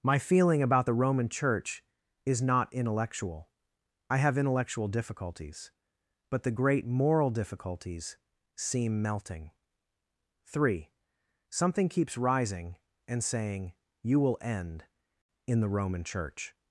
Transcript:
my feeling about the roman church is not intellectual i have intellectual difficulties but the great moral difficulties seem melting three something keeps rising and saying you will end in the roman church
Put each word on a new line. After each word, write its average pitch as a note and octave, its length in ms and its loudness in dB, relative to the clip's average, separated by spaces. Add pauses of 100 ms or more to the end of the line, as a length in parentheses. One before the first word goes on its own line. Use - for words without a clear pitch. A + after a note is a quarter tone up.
my C#3 140 4
feeling F3 460 4
about B2+ 240 4
the B2 80 2
roman B2+ 340 2
church - 560 -2 (420)
is B2+ 160 0
not B2+ 320 2
intellectual G#2+ 760 -4 (600)
i B2+ 60 2
have C3+ 220 4
intellectual B2+ 500 0
difficulties F2+ 840 -6 (580)
but B2+ 140 -2
the B2 120 -2
great C3+ 320 2
moral C3+ 460 2
difficulties F#2 840 -6 (380)
seem A2+ 460 0
melting G2 520 -4 (920)
three A2 460 0 (580)
something F3+ 400 0
keeps D#3+ 260 0
rising A2 640 0 (300)
and A#2 160 -2
saying G2+ 500 -4 (300)
you B2+ 160 4
will C3+ 200 2
end F2 440 -6 (640)
in A#2 140 2
the G#2 80 0
roman F#2+ 340 -2
church - 500 -8 (180)